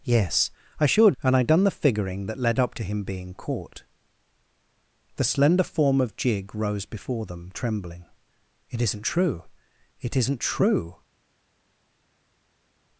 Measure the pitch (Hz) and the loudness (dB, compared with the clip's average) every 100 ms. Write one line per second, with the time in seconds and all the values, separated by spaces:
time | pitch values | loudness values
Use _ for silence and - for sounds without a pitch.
0 | - 117 92 - - - - - 147 - | 2 2 2 -2 -4 -6 -20 -2 2 6
1 | 220 143 131 131 123 160 196 - 139 107 | 6 6 2 2 4 4 2 2 0 2
2 | 95 92 98 110 120 117 123 - 95 104 | -2 -4 -6 -2 0 2 0 -2 -4 -4
3 | 98 95 92 92 - 120 85 - _ _ | -4 -6 -8 -10 -6 -6 -6 -16 _ _
4 | _ _ _ _ _ _ _ _ _ _ | _ _ _ _ _ _ _ _ _ _
5 | _ - 120 - 143 180 - - 143 135 | _ -4 -2 2 4 4 0 2 2 4
6 | 127 - 127 101 98 107 107 104 - 104 | 0 0 0 0 -4 -4 -2 -2 -6 -8
7 | - 117 101 87 87 - 117 110 90 85 | -6 -6 -6 -10 -10 -6 -2 -2 -4 -12
8 | 87 _ _ _ _ _ _ 113 117 104 | -16 _ _ _ _ _ _ -2 -2 -2
9 | - 170 185 85 - - _ _ _ _ | -4 0 0 -2 -10 -20 _ _ _ _
10 | 120 131 120 135 - - 208 180 85 - | -2 0 0 -2 -4 0 2 2 -2 -14
11 | _ _ _ _ _ _ _ _ _ _ | _ _ _ _ _ _ _ _ _ _
12 | _ _ _ _ _ _ _ _ _ | _ _ _ _ _ _ _ _ _